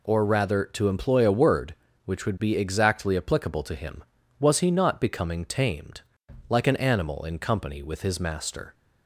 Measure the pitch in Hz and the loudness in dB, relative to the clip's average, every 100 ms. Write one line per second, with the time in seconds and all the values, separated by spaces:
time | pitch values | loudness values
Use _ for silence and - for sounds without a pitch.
0 | - 110 104 104 101 101 - - 101 98 | 2 2 4 2 2 0 -2 0 0 0
1 | - 131 110 101 151 80 67 - _ _ | 2 4 4 6 4 2 -4 -16 _ _
2 | - 92 - 92 107 98 95 95 107 107 | -8 -4 -4 -2 0 0 0 4 2 2
3 | 101 92 - 156 90 78 76 76 - - | 0 0 0 -2 -2 -6 -6 -8 -8 -12
4 | - _ _ _ 143 151 180 175 175 - | -18 _ _ _ 2 4 2 2 2 0
5 | 117 - 85 85 85 - 131 73 - - | -4 -2 -4 -4 -4 -2 -2 -2 -12 -20
6 | _ _ _ - - 117 135 131 131 110 | _ _ _ -20 -2 2 2 2 2 2
7 | 80 71 82 82 - 107 71 71 69 78 | 0 -6 -6 -6 -2 -2 -2 -10 -8 -4
8 | 98 85 85 76 - - - _ _ _ | -4 -2 -4 -4 -10 -10 -16 _ _ _